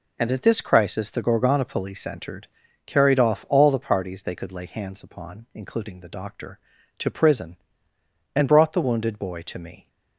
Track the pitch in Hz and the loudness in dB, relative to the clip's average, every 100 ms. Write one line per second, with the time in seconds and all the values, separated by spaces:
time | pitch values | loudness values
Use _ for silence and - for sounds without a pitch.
0 | _ _ 117 131 226 226 - 120 104 - | _ _ -4 2 2 2 4 4 4 -2
1 | 104 - 110 117 123 143 127 107 98 95 | -4 -4 0 2 2 0 0 -4 -6 -8
2 | 92 87 - 92 - _ _ _ - 143 | -10 -10 -12 -12 -16 _ _ _ -2 2
3 | 139 131 117 107 - 139 147 131 - 98 | 4 4 2 0 2 4 4 2 0 0
4 | 92 92 - 90 90 92 90 113 98 98 | 0 -8 -8 -6 -8 -8 -10 -8 -8 -10
5 | 98 - 85 98 117 - 101 120 104 90 | -16 -14 -14 -14 -16 -14 -8 -8 -8 -14
6 | 87 98 98 - 78 - _ _ _ _ | -14 -12 -12 -12 -16 -16 _ _ _ _
7 | - - 156 135 82 87 _ _ _ _ | -6 2 2 2 -4 -14 _ _ _ _
8 | _ _ _ 143 139 151 156 185 139 117 | _ _ _ -2 4 6 6 0 0 0
9 | 110 104 95 85 85 92 85 - _ _ | -2 -4 -8 -8 -10 -12 -14 -18 _ _
10 | _ | _